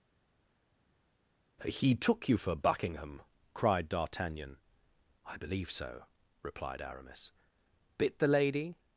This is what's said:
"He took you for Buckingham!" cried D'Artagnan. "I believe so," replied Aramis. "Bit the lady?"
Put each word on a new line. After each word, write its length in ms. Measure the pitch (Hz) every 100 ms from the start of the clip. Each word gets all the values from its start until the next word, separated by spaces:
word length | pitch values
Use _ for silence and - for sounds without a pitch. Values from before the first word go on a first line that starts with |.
| _ _ _ _ _ _ _ _ _ _ _ _ _ _ _ _ -
"He 280 | - 135
took 360 | 120 - 226 -
you 80 | 113
for 180 | - 80
Buckingham!" 640 | 85 - 98 76 73 69 - _ _
cried 360 | - 113 90 82
D'Artagnan. 720 | 87 80 - 87 78 69 67 _ _ _ _ _ _ -
"I 100 | -
believe 340 | 82 95 87
so," 340 | - 65 60 - _ _ _
replied 380 | 71 - 69 65
Aramis. 500 | 69 65 65 - - _ _ _ _ _ _ -
"Bit 220 | - -
the 80 | 147
lady?" 480 | 143 143 139 165 - _